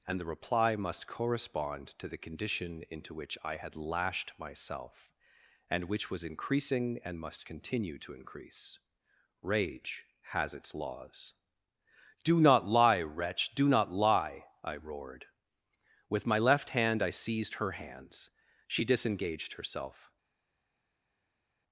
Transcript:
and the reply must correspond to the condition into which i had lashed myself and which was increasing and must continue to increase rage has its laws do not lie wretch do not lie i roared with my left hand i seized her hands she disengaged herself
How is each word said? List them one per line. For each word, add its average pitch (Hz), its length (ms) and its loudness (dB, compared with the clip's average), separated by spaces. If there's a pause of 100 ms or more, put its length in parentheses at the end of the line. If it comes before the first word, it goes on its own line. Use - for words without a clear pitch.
and 92 120 -2
the 87 60 -6
reply 113 500 2
must 98 320 -4
correspond 76 800 -4 (100)
to - 80 -10
the 80 100 -10
condition 82 720 -6
into 80 240 -10
which 76 300 -8
i 78 140 -4
had 80 180 -10
lashed 82 640 -4
myself 69 760 -10 (560)
and 90 160 -2
which 101 240 -4
was 87 140 -6
increasing 120 800 -2
and 87 160 -6
must 78 260 -8
continue 82 540 -4
to - 140 -12
increase - 640 -10 (640)
rage 90 640 -2 (240)
has 76 240 0
its - 200 -8
laws 67 600 -8 (920)
do 170 160 6
not 131 280 10
lie 113 340 8
wretch 85 520 -2
do 139 140 4
not 110 240 4
lie 90 540 2 (180)
i 78 140 -6
roared 71 520 -12 (840)
with 104 180 0
my 110 120 4
left 131 320 4
hand 113 320 2
i 87 80 2
seized 110 440 -2
her 98 180 -2
hands 65 580 -14 (360)
she - 180 -2
disengaged 101 720 0
herself - 560 -8 (1600)